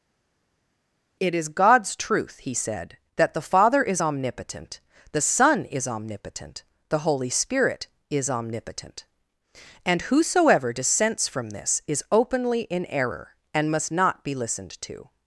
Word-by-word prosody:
"It 180 Hz, -2 st, 0 dB
is 165 Hz, -2 st, -2 dB
God's 190 Hz, +6 st, +5 dB
truth," -, -, -3 dB
he -, -, -9 dB
said, -, -, -5 dB, 0.2 s
"that -, -, +2 dB
the -, -, -3 dB
Father 225 Hz, +9 st, +5 dB
is 190 Hz, -7 st, -1 dB
omnipotent, 135 Hz, -7 st, -6 dB, 0.3 s
the 150 Hz, -, -1 dB
Son 270 Hz, -, +4 dB
is 130 Hz, -3 st, -5 dB
omnipotent, 110 Hz, -3 st, -11 dB, 0.2 s
the 155 Hz, -, 0 dB
Holy 140 Hz, -5 st, -1 dB
Spirit 260 Hz, -, 0 dB, 0.2 s
is 140 Hz, -2 st, -1 dB
omnipotent. 115 Hz, -3 st, -8 dB, 0.8 s
And 175 Hz, -1 st, +1 dB
whosoever 280 Hz, -, +4 dB
dissents 200 Hz, -, +2 dB
from 120 Hz, -6 st, -8 dB
this 100 Hz, -, -1 dB
is 150 Hz, -4 st, -2 dB
openly 240 Hz, +2 st, +1 dB
in 180 Hz, -2 st, -5 dB
error, 130 Hz, -4 st, -4 dB, 0.2 s
and 155 Hz, 0 st, 0 dB
must 155 Hz, 0 st, -2 dB
not 185 Hz, +2 st, +1 dB
be 140 Hz, -, -5 dB
listened 115 Hz, -8 st, -6 dB
to. -, -, -13 dB
155 Hz, 140 wpm, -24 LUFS, 130-205 Hz, 0.8 s, God's